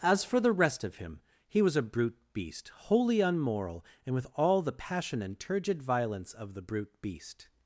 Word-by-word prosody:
As 190 +3 +5
for 250 +5 +2
the 240 -1 +5
rest 165 - +3
of 95 -3 -6
him, 85 -7 -13 0.3
he 210 - +3
was 185 -6 +4
a 150 - +5
brute 115 0 -1 0.2
beast, 85 -8 -8
wholly 230 0 +3
unmoral, 110 - -1 0.2
and 130 -1 -2
with 130 0 -2
all 185 +6 +5
the 140 -6 -2
passion 175 -9 -4
and 95 +1 -8
turgid 195 -4 -2
violence 120 -7 -1
of 105 -3 -12
the 100 - -11
brute 105 +2 -7
beast. 95 -8 -10
130 Hz, 195 wpm, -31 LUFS, -, 0.3 s, As